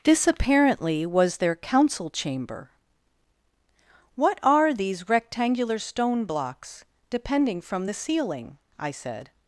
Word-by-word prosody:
This 315 Hz, +2 st, +6 dB
apparently 260 Hz, -, +3 dB
was 180 Hz, 0 st, +2 dB
their 170 Hz, -2 st, +1 dB
council 260 Hz, -, +1 dB
chamber." 130 Hz, -5 st, -7 dB, 1.4 s
"What 345 Hz, +9 st, +2 dB
are 300 Hz, +3 st, +5 dB
these 195 Hz, -4 st, -5 dB
rectangular 230 Hz, 0 st, 0 dB
stone 240 Hz, +1 st, -2 dB
blocks 140 Hz, -7 st, -7 dB, 0.3 s
depending 245 Hz, -5 st, -1 dB
from 190 Hz, +2 st, -5 dB
the 205 Hz, -, -4 dB
ceiling?" 205 Hz, -, -4 dB, 0.2 s
I 150 Hz, -1 st, -5 dB
said. 140 Hz, -, -11 dB
225 Hz, 115 wpm, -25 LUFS, 170-270 Hz, 1.4 s, This